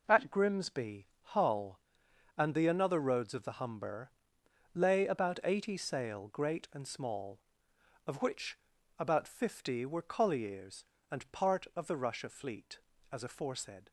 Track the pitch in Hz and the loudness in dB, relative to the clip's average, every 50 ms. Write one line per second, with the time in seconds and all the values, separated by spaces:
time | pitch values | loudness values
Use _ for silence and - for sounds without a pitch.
0 | _ - 214 220 - 147 - 202 202 208 202 196 180 - _ 135 120 107 104 101 | _ 8 8 8 8 4 2 2 2 4 2 0 -2 -4 _ -4 -4 -4 -6 -10
1 | 98 _ _ _ _ - - - 120 113 110 104 101 98 95 _ _ _ _ _ | -12 _ _ _ _ 0 2 4 4 6 4 2 -2 -8 -12 _ _ _ _ _
2 | _ _ _ _ _ _ _ - 151 156 139 156 160 165 170 185 190 185 180 160 | _ _ _ _ _ _ _ 0 0 2 4 4 4 4 4 4 4 4 4 2
3 | 139 131 127 123 117 104 - 123 - - - - 131 120 113 104 101 101 101 107 | 4 4 2 2 0 -2 -6 -8 -6 -8 -6 -4 -6 -6 -4 -6 -6 -8 -8 -8
4 | 127 - _ _ _ _ _ _ _ _ _ _ _ _ _ 175 180 185 190 190 | -12 -14 _ _ _ _ _ _ _ _ _ _ _ _ _ 2 4 4 6 4
5 | 196 190 190 - 190 175 175 - - 170 196 208 - - 196 170 - - - 139 | 4 2 2 0 0 0 0 -2 0 0 0 0 -2 -4 -6 -6 -4 -4 -2 -2
6 | 123 113 107 101 98 104 - - 147 147 160 - - - - 143 135 - - - | -2 -2 -4 -6 -8 -8 -4 -2 -2 0 -2 -4 -6 -12 -12 -12 -10 -10 -8 -6
7 | 135 120 107 101 98 101 98 _ _ _ _ _ _ _ _ _ _ _ _ _ | -4 -4 -4 -4 -6 -10 -14 _ _ _ _ _ _ _ _ _ _ _ _ _
8 | _ - 139 143 - - - - - - - _ _ _ _ _ _ _ _ - | _ -6 -4 0 -2 -2 -2 -4 -8 -10 -10 _ _ _ _ _ _ _ _ -6
9 | 165 165 160 147 - - - - 254 208 - - - - 127 120 123 139 160 170 | 2 2 2 2 2 -2 -4 -2 -2 -2 -2 -6 -4 -4 -2 -2 -2 -4 -4 -6
10 | 170 _ - - 226 202 156 123 110 101 98 95 95 98 - - - _ _ _ | -6 _ 2 2 4 4 4 0 -2 -4 -6 -10 -12 -16 -16 -18 -20 _ _ _
11 | _ _ 151 131 - _ - - 190 190 190 180 - - _ 175 156 - 175 139 | _ _ -8 -8 -8 _ -4 2 4 4 4 2 0 -6 _ -8 -4 -4 -2 0
12 | 127 117 113 - - 117 - - - 135 110 - _ _ - - _ _ _ _ | 0 -2 -2 -4 -10 -10 -12 -8 -8 -8 -8 -8 _ _ -18 -18 _ _ _ _
13 | _ _ - 123 113 123 - - 160 135 127 - - - 101 92 98 - | _ _ -10 -8 -8 -10 -8 -6 -6 -4 -4 -6 -8 -10 -14 -18 -18 -20